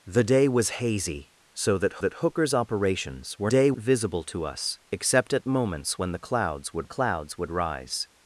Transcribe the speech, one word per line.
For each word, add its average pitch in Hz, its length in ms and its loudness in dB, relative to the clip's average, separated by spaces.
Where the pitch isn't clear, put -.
The 101 160 4
day 131 260 6
was 123 320 2
hazy, 92 540 -4
so 101 240 2
that 92 240 0
that - 240 -2
Hooker's 165 320 0
operations 98 880 -2
were 101 100 0
day 131 300 4
visible 107 480 0
to 82 220 -4
us - 340 -6
except - 440 2
at 127 120 -2
moments 113 520 -2
when 90 160 -2
the - 120 -8
clouds 82 460 -4
would 82 160 -6
the - 120 -12
clouds 87 440 -2
would 85 160 -4
rise. 80 560 -4